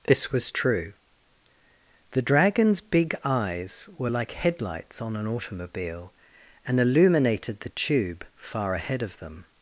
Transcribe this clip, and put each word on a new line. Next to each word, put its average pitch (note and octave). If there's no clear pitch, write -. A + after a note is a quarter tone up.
This -
was B2+
true. G2
The C3
dragon's G3
big E3+
eyes F#2+
were B2
like A#2
headlights G2
on A2+
an G#2+
automobile F2+
and B2+
illuminated B2+
the -
Tube F#2+
far G2+
ahead A#2+
of G2+
them. E2+